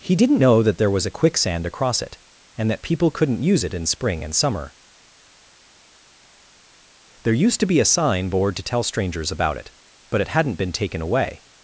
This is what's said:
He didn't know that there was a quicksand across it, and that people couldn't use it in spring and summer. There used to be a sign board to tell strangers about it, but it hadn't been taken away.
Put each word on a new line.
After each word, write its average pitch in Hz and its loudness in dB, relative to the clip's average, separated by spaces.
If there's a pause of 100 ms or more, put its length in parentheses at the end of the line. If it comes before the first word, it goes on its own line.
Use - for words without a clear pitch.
He 185 2
didn't 240 4
know 120 6
that 107 2
there 107 2
was 98 0
a 92 -4
quicksand 85 0
across 123 -2
it, - -10 (360)
and 110 0
that - -2
people 165 0
couldn't 131 -2
use 165 2
it 82 -4
in 85 -6
spring 87 -4
and 76 -8
summer. 90 -2 (2500)
There 117 2
used 180 2
to 202 2
be 180 2
a 110 4
sign 98 0
board 95 0
to - -10
tell 120 -2
strangers 85 -4
about 78 -2
it, - -14 (400)
but 104 0
it 92 0
hadn't 147 0
been 90 -4
taken 87 -4
away. 98 -4 (180)